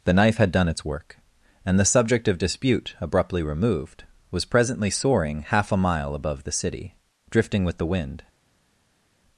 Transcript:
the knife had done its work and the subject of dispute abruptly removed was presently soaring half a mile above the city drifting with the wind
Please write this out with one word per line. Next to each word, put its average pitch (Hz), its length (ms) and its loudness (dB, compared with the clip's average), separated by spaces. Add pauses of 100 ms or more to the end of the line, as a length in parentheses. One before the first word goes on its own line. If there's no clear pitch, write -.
the 90 100 2
knife 107 240 4
had 101 140 2
done 92 160 2
its 82 160 -4
work - 360 -10 (440)
and 95 160 2
the 98 60 4
subject 120 420 2
of 92 120 0
dispute 98 640 -2
abruptly 87 400 -2
removed 78 640 -4 (260)
was 90 160 -4
presently 117 440 0
soaring 80 520 0
half 104 300 0
a 107 40 2
mile 82 380 0
above 71 300 -6
the - 80 -8
city - 440 -6 (340)
drifting 107 340 2
with 85 140 -2
the 85 80 -2
wind 78 360 -4 (1160)